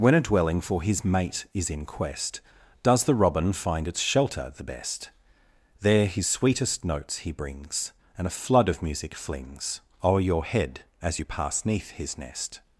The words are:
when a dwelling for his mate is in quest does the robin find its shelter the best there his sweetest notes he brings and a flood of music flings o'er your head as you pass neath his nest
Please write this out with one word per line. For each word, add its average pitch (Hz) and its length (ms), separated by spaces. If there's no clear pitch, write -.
when 127 140
a 165 60
dwelling 87 400
for 90 200
his 95 240
mate 92 480
is 92 160
in 76 160
quest - 560
does 123 220
the 151 100
robin 92 400
find 80 340
its 85 140
shelter 71 560
the - 80
best - 460
there 104 240
his 95 200
sweetest - 600
notes 76 400
he 82 80
brings 71 580
and 90 80
a - 140
flood 123 300
of 82 120
music 78 320
flings 67 680
o'er 95 160
your 87 240
head 76 400
as 85 160
you 78 80
pass - 400
neath 104 280
his - 260
nest - 420